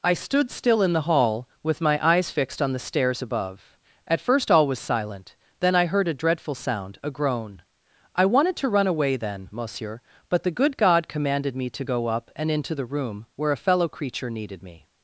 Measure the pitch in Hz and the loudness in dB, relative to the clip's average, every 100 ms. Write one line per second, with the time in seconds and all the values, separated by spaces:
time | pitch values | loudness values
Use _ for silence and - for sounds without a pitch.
0 | 180 180 - 277 262 - 240 220 190 165 | 0 -2 0 0 0 0 2 4 4 2
1 | 147 156 117 110 123 _ 160 151 160 147 | 2 4 4 0 -8 _ -4 0 2 2
2 | 160 175 175 - 131 - 139 131 - 147 | 4 2 2 -2 -2 -2 -2 -2 -4 0
3 | 127 123 117 117 95 95 _ _ _ _ | 0 0 -4 -4 -4 -8 _ _ _ _
4 | - 165 - 269 - 170 143 127 - 120 | -2 -2 2 0 6 4 6 0 -2 -2
5 | 107 98 - _ _ _ 180 180 175 196 | -2 -8 -14 _ _ _ 2 2 2 0
6 | 175 139 165 170 - 139 - 107 95 - | 0 0 0 0 -4 -4 -2 -4 -4 -8
7 | 147 135 147 120 110 98 _ _ _ _ | -10 -2 -2 0 -6 -14 _ _ _ _
8 | _ - 190 240 349 - 262 202 196 160 | _ 2 4 4 2 0 0 2 2 2
9 | 143 131 110 98 92 110 117 - 107 113 | 0 0 -4 -6 -10 -8 -8 -6 -8 -10
10 | _ _ _ 175 185 160 285 - 196 170 | _ _ _ 0 0 0 0 4 4 4
11 | 165 151 143 139 139 127 127 - 131 123 | 2 -2 0 0 -2 -4 -6 -6 -4 -2
12 | 117 113 _ - 156 151 - 143 123 143 | 0 -2 _ -6 -2 -2 -2 -6 -4 -4
13 | 127 104 113 - 151 139 - 180 170 - | -4 -8 -12 -4 -2 0 2 2 0 -2
14 | 135 - 123 113 104 92 92 82 _ _ | -8 -6 -6 -6 -8 -10 -14 -18 _ _